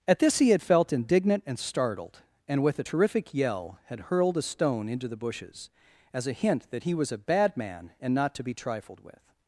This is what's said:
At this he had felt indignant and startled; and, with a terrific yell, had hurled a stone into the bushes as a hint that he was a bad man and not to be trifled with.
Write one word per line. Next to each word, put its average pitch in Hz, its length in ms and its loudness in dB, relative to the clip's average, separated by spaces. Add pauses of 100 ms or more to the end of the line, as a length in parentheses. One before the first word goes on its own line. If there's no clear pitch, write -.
At 277 120 4
this 311 200 4
he 262 100 6
had 196 120 6
felt 170 300 4
indignant 185 540 2
and 127 140 -6
startled; 101 600 -4 (260)
and, 139 160 0
with 147 160 2
a 127 40 -6
terrific 185 540 0
yell, 98 520 -2
had 117 140 -10
hurled 180 360 0
a 151 60 0
stone 117 460 -2
into 123 200 -6
the 113 80 -8
bushes 107 540 -10 (420)
as 127 140 -4
a 135 60 -2
hint 165 380 0
that 120 140 -8
he 175 100 0
was 147 180 -2
a 107 60 -8
bad 196 380 2
man 92 340 -8 (100)
and 127 140 0
not 139 200 0
to 131 80 -10
be 123 120 -6
trifled 107 460 -8
with. - 320 -20 (160)